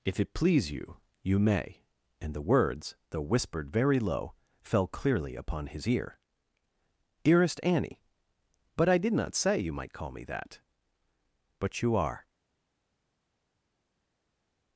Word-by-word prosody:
"If 95 +1 -3
it 100 - -1
please 155 - +3
you, - - -10 0.2
you 95 +1 +2
may." 100 - +1 0.4
And 75 - -7
the 75 - -6
words, - - +2 0.2
though 75 -3 -5
whispered 85 - -1
very 135 +3 +4
low, 100 -7 -3 0.3
fell 95 - +1
clearly 85 - -1
upon 75 +2 -7
his 75 0 -9
ear. - - -1 1.0
"Dearest 170 +2 +6
Annie!" 175 -4 0 0.7
"But 165 +3 +4
I 180 - +7
did 220 +5 0
not - - -1
say 195 +1 +3
you 80 - -3
might 65 -2 -9
call - - -9
me - - -12
that." - - -9 1.0
"But 100 0 -3
you 120 -1 +2
are." 100 - -2
100 Hz, 135 wpm, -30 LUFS, -, 1.0 s, I